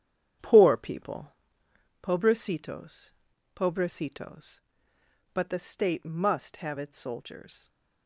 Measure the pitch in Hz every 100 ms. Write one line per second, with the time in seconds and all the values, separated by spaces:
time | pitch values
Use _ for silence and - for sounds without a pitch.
0 | _ _ _ _ - 220 175 117 - -
1 | - - 151 _ _ _ _ _ _ _
2 | - 180 220 220 - 165 - - 156 -
3 | - _ _ _ _ - 185 170 175 -
4 | 147 - - - - - _ _ _ _
5 | _ _ _ - 175 180 - - 196 165
6 | 165 165 202 156 - - 160 143 143 -
7 | 131 120 - - - - - _ _ _